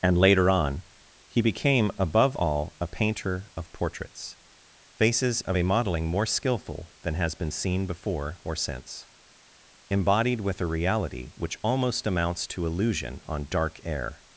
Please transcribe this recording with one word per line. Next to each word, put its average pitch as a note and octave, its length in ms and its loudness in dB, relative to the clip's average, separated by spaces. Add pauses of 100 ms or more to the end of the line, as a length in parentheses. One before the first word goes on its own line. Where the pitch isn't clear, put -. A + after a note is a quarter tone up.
And F#2 140 6
later F#2 320 8
on, D#2 340 2 (440)
'He - 140 0
became A2+ 560 2
above A2 380 2
all D2+ 440 0
a F2 80 -2
painter G2 680 -4
of - 160 -10
portraits; - 640 -8 (580)
faces A#2 460 2
of F#2 160 0
a F2 80 2
modeling F#2 440 0
more F#2+ 180 0
skillful F#2+ 680 -4 (100)
than D#2+ 120 -2
has E2+ 200 0
been D#2 180 -4
seen F#2+ 340 -2
before E2+ 580 -4
or E2 120 -4
since, - 520 -8 (840)
embodied G#2 500 4
with G2 200 -2
a F#2 60 0
reality E2 720 -2
which - 280 -6
almost B2+ 420 0
amounts F2 420 0
to F2 180 -4
illusion E2 640 -2
on D2 220 -4
dark D#2+ 340 0
air. C#2 380 -6 (140)